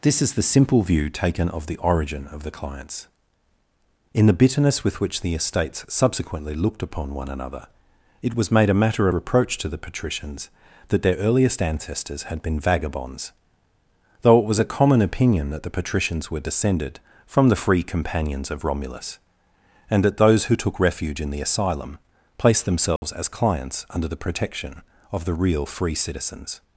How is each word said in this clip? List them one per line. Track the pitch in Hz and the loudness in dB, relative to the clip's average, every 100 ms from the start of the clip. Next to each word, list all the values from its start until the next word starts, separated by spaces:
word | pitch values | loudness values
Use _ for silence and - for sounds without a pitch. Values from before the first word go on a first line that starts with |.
This | 147 - | 2 2
is | 135 | 0
the | - | 0
simple | - 139 131 127 | 2 4 6 4
view | 92 80 73 | 4 2 0
taken | - 90 87 87 | -2 -2 0 -4
of | 80 78 | -4 -8
the | 85 | -2
origin | 87 85 73 76 69 | 2 2 0 -8 -10
of | 73 | -12
the | 73 | -12
clients. | - 73 69 - - - _ _ _ _ _ _ _ _ _ _ | -10 -12 -12 -14 -16 -18 _ _ _ _ _ _ _ _ _ _
In | 110 | 4
the | 107 90 | 6 6
bitterness | 131 - 143 - | 4 4 2 2
with | 101 - | -2 -2
which | 98 - | -6 -4
the | 90 | -4
estates | 80 - 92 80 - - | -4 -2 -2 -4 -8 -10
subsequently | - 127 - - 82 76 | 0 0 0 -8 -8 -8
looked | 76 104 - | -2 -2 -2
upon | 87 - 71 | -8 -6 -6
one | 69 67 | -8 -8
another, | 67 65 65 - _ _ _ _ _ | -8 -10 -12 -16 _ _ _ _ _
it | 123 | -4
was | 117 104 | -2 2
made | 110 104 | 4 6
a | 98 | 4
matter | 110 - 95 | 2 2 2
reproach | 85 - 123 123 - | 2 2 2 2 -4
to | - | -6
the | 78 | -8
Patricians | - - 80 - 76 71 - _ _ - - | -10 -10 -8 -8 -10 -12 -14 _ _ -20 -2
that | 101 | 0
their | 95 87 | 2 2
earliest | 104 123 127 - | 2 4 2 2
ancestors | 85 78 - 73 - 73 | -2 -2 -6 -10 -8 -10
had | - 82 | -8 -6
been | 85 78 | -4 -2
vagabonds; | 87 85 78 69 64 65 - _ _ _ _ _ _ _ _ _ | 0 0 -2 -8 -10 -12 -16 _ _ _ _ _ _ _ _ _
though | 120 117 | 8 8
it | 107 | 6
was | 107 | 0
a | 107 | 0
common | - 139 127 | 4 4 6
opinion | 95 - 127 92 71 | 4 2 4 4 0
that | 73 | -6
the | 87 - | -6 -6
Patricians | 87 98 - 82 - | -2 -2 -2 -4 -6
were | 78 82 | -8 -6
descended | - 107 87 69 - _ _ _ | -2 0 0 -2 -10 _ _ _
from | - 131 | 4 4
the | 101 | 4
free | - 90 | 4 2
companions | - 87 73 85 78 67 69 | 2 -4 -2 -2 -2 -4 -6
of | 73 | -4
Romulus, | 78 71 65 60 - - _ _ _ _ _ _ _ | -4 -4 -6 -10 -14 -16 _ _ _ _ _ _ _
and | 104 | 2
that | 98 - | 2 6
those | 107 110 | 6 6
who | - 113 | 4 0
took | 104 - | 0 2
refuge | 90 - 78 73 | 0 2 -6 -4
in | 73 | -6
the | 71 | -4
asylum | 69 - 98 76 - 73 _ _ _ - | -4 -2 -2 -4 -8 -16 _ _ _ 2
placed | 117 110 | 2 2
themselves | - 87 - 80 - | 0 0 0 -2 -4
as | - - | -10 -10
clients | - 113 80 65 - - | -2 0 0 -6 -12 -8
under | 85 80 | -6 -6
the | 78 | -6
protection | - 80 - - 73 80 _ _ _ | -8 -4 -6 -6 -12 -14 _ _ _
of | 95 | -6
the | 82 | -4
real | 82 92 78 71 | 0 0 0 -4
free | - 87 | -4 -4
citizens. | 76 - 69 - - - - _ | -4 -6 -8 -10 -12 -14 -16 _